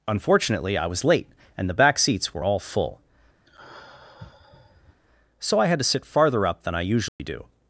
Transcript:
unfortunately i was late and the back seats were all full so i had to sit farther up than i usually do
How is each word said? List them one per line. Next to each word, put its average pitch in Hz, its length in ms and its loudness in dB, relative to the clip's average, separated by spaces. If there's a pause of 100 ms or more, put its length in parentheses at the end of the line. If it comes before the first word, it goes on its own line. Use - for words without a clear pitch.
unfortunately 104 680 0
i 82 100 -2
was 90 160 -6
late 143 260 0 (280)
and 95 120 -2
the 87 60 -4
back 139 240 4
seats - 340 -2
were 82 120 -6
all 98 160 2
full - 420 -4 (2250)
so - 200 0
i 214 80 4
had 170 120 2
to 131 60 -4
sit - 220 -2
farther 127 400 2
up 85 160 -2
than 85 120 -4
i 85 60 -2
usually 101 440 -2
do 71 220 -10 (240)